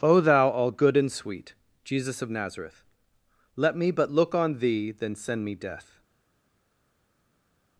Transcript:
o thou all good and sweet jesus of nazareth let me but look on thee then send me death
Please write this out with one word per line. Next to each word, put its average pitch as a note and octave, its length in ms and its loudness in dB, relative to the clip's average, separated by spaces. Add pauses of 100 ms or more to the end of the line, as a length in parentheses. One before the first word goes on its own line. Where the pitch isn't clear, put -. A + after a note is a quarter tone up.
o E3 160 6
thou C#3+ 300 6
all B2 220 0
good C#3 260 4
and C#3 140 2
sweet - 420 -12 (300)
jesus C3 400 -6
of A#2 80 -8
nazareth F#2+ 520 -10 (720)
let D3+ 220 0
me F3 140 0
but C#3+ 200 0
look D#3+ 240 2
on D#3+ 260 -2
thee A2 340 -2
then G#2+ 240 -8
send A2+ 260 -6
me G#2 120 -6
death F2+ 420 -14 (1800)